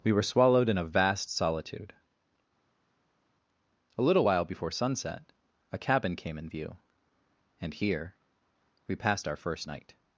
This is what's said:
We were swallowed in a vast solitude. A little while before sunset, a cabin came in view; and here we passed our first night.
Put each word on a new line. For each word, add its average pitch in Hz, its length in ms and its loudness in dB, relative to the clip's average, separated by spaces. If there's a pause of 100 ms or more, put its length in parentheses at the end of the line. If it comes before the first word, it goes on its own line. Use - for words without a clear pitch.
We 113 80 2
were 104 120 2
swallowed 127 440 4
in 107 100 2
a 87 60 0
vast 95 460 2
solitude. - 640 -4 (2000)
A 113 40 0
little 156 240 4
while 92 200 4
before 85 280 -6
sunset, 120 600 -4 (400)
a - 60 -8
cabin 107 380 0
came 80 220 -10
in 80 120 -10
view; 80 300 -10 (800)
and 85 140 -6
here 92 420 -4 (720)
we 95 80 -2
passed 104 320 0
our 76 80 -4
first - 320 -6
night. 71 300 -14 (220)